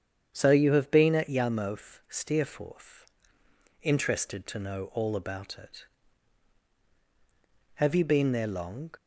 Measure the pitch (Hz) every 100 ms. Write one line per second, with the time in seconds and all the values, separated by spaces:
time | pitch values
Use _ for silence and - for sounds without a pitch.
0 | _ _ _ - 139 143 147 143 131 156
1 | 156 160 156 131 120 110 101 107 - -
2 | _ - - 151 135 - - - - -
3 | _ _ _ _ _ _ _ _ 165 143
4 | - 107 - 98 - 110 98 98 95 -
5 | 110 104 95 95 95 - - - - _
6 | _ _ _ _ _ _ _ _ _ _
7 | _ _ _ _ _ _ _ - 147 175
8 | 156 147 139 120 110 92 87 110 160 -